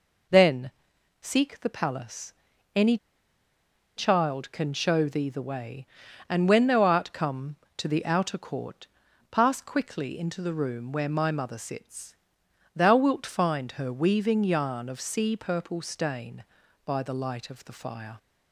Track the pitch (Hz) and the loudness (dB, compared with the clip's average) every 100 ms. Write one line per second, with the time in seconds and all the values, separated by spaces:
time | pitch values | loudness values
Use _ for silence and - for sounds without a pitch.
0 | _ _ _ 185 180 127 131 _ _ _ | _ _ _ 8 8 4 -8 _ _ _
1 | _ _ - 262 277 - 226 - 156 131 | _ _ 0 0 0 -4 -8 -2 -4 -4
2 | 117 - - _ _ _ _ 202 220 233 | -10 -14 -16 _ _ _ _ 2 4 2
3 | _ _ _ _ _ _ _ _ _ - | _ _ _ _ _ _ _ _ _ -4
4 | - 185 156 135 131 - 147 139 - 165 | 4 4 4 -2 -8 -4 -4 0 2 2
5 | 151 147 139 139 127 135 117 135 - - | 2 0 -4 -6 -6 -8 -8 -14 -16 -20
6 | - - - 175 180 220 254 247 190 170 | -20 -20 -2 2 6 6 6 6 6 4
7 | - - 151 131 139 147 _ - 156 156 | 0 -4 -4 -4 -10 -12 _ -8 -2 -2
8 | - 170 190 180 - 135 120 - - _ | 2 0 0 -6 -8 -8 -8 -14 -20 _
9 | _ _ _ - 247 262 - 277 - - | _ _ _ 2 2 2 -4 -4 -4 -6
10 | 131 - 165 180 175 160 135 120 120 147 | -6 -4 -6 -4 -6 -2 -4 -4 -6 -4
11 | 147 151 156 151 127 113 - - _ - | -2 0 0 -2 -6 -10 -12 -14 _ -18
12 | - _ _ _ _ _ _ 165 180 240 | -18 _ _ _ _ _ _ 2 6 6
13 | 277 262 - - 170 147 127 - 131 127 | 4 0 -4 -2 0 0 -6 -6 -6 0
14 | 170 208 208 220 196 160 139 120 123 131 | 2 2 2 2 2 2 0 -4 -8 -10
15 | - - 220 220 - 175 - 170 - - | -6 -2 -2 -2 -4 -4 -4 -8 -8 -4
16 | 160 127 117 123 - _ _ _ - 135 | -4 -4 -10 -16 -20 _ _ _ -4 -4
17 | 135 131 131 120 - 127 - - 127 113 | -4 -6 -6 -8 -12 -18 -18 -12 -12 -10
18 | 110 110 _ _ _ | -14 -16 _ _ _